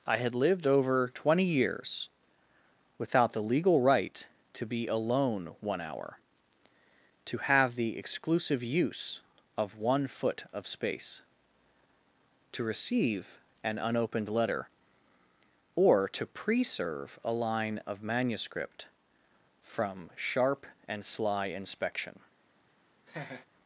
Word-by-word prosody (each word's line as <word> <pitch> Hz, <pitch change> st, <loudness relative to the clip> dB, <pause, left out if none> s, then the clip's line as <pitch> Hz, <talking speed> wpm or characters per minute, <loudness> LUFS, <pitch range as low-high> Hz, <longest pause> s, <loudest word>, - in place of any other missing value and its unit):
I 115 Hz, -, +4 dB
had 120 Hz, 0 st, -1 dB
lived 165 Hz, +7 st, +3 dB
over 130 Hz, -2 st, +4 dB
twenty 160 Hz, +5 st, +4 dB
years 155 Hz, -9 st, 0 dB, 0.9 s
without -, -, +3 dB
the 110 Hz, -, -2 dB
legal 145 Hz, -, +4 dB
right 135 Hz, +2 st, +3 dB, 0.3 s
to -, -, -5 dB
be 115 Hz, +1 st, -3 dB
alone 110 Hz, -5 st, 0 dB
one -, -, -3 dB
hour, -, -, -9 dB, 1.1 s
to -, -, -4 dB
have 135 Hz, -3 st, +5 dB
the 115 Hz, -2 st, -2 dB
exclusive 160 Hz, -6 st, 0 dB
use 145 Hz, +9 st, -1 dB, 0.4 s
of 110 Hz, 0 st, -2 dB
one 130 Hz, +6 st, +2 dB
foot -, -, -3 dB
of -, -, -8 dB
space, -, -, -3 dB, 1.3 s
to -, -, -4 dB
receive 110 Hz, -, 0 dB, 0.3 s
an 110 Hz, -1 st, -1 dB
unopened 115 Hz, -2 st, -1 dB
letter, 115 Hz, +1 st, 0 dB, 1.1 s
or 95 Hz, -, +6 dB
to -, -, -2 dB
pre 230 Hz, +4 st, 0 dB
serve 75 Hz, -, -4 dB
a 115 Hz, -, -1 dB
line 110 Hz, -2 st, -1 dB
of 105 Hz, 0 st, -7 dB
manuscript' 115 Hz, 0 st, -3 dB, 0.8 s
From 95 Hz, -4 st, -5 dB
sharp 135 Hz, +2 st, +1 dB, 0.2 s
and 105 Hz, -1 st, -6 dB
sly 100 Hz, -2 st, -1 dB
inspection." 95 Hz, -1 st, -4 dB
115 Hz, 110 wpm, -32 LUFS, 110-135 Hz, 1.3 s, or